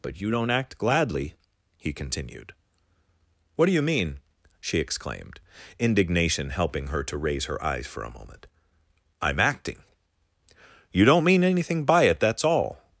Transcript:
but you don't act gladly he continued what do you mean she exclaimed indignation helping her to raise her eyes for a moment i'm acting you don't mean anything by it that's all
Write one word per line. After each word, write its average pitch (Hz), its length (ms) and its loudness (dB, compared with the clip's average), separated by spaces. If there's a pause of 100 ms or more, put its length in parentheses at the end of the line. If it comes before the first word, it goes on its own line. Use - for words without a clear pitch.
but 67 180 -8
you 104 120 -2
don't 117 180 0
act 127 280 -2
gladly 104 580 0 (420)
he 76 160 -8
continued 67 600 -10 (1000)
what 165 120 4
do 196 40 2
you 165 100 2
mean 107 380 -2 (400)
she - 200 -2
exclaimed 52 600 -8 (400)
indignation 87 720 2
helping 73 380 -2
her 71 160 -4
to - 140 -8
raise 73 280 -2
her - 180 -8
eyes 67 240 -6
for - 160 -10
a 57 80 -12
moment 53 360 -20 (760)
i'm 73 180 0
acting - 440 -2 (1080)
you 92 140 6
don't 151 180 6
mean 180 200 4
anything 175 420 0
by 160 180 6
it 87 160 4
that's 110 240 0
all 147 380 0 (180)